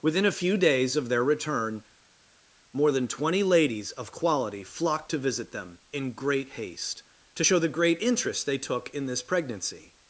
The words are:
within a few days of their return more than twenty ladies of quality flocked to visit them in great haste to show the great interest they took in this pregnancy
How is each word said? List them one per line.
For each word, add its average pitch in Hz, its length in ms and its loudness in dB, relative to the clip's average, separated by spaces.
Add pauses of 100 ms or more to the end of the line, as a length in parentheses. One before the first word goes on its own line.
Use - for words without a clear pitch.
within 160 240 2
a 202 60 4
few 180 260 0
days 135 380 4
of 135 140 -2
their 120 140 2
return 123 600 0 (920)
more 143 180 4
than 127 160 0
twenty 165 340 0
ladies 151 520 4
of 120 180 -10
quality 120 520 0
flocked 156 460 -2
to 160 80 -2
visit 123 340 -2
them 90 280 -10 (120)
in 135 200 -6
great 135 420 -4
haste - 480 -10 (320)
to 165 100 -2
show 180 160 6
the 165 120 2
great 170 320 2
interest 208 440 0
they 139 120 0
took 127 320 -4
in 139 160 -6
this 127 180 -4
pregnancy 117 680 -4 (160)